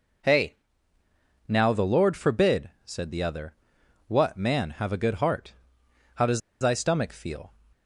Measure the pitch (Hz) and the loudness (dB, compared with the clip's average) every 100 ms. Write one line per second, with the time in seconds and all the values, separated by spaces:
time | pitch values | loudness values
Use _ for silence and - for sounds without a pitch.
0 | _ _ 135 143 90 _ _ _ _ _ | _ _ 2 2 2 _ _ _ _ _
1 | _ _ _ _ - 110 113 107 95 131 | _ _ _ _ 0 2 4 2 2 4
2 | 196 - - 113 190 120 - _ - - | 2 2 -2 2 2 2 -4 _ -14 -8
3 | 85 85 85 78 76 _ _ _ _ _ | -6 -2 -4 -4 -12 _ _ _ _ _
4 | _ 113 151 92 104 143 82 - 104 98 | _ 2 2 0 -2 -2 -4 -6 -6 -2
5 | 113 98 156 135 - _ _ _ _ _ | -2 0 -2 -2 -8 _ _ _ _ _
6 | _ - 120 117 _ _ 123 123 - 165 | _ -2 0 0 _ _ -2 0 0 0
7 | 113 - 85 73 - _ _ _ | -2 -8 -10 -10 -14 _ _ _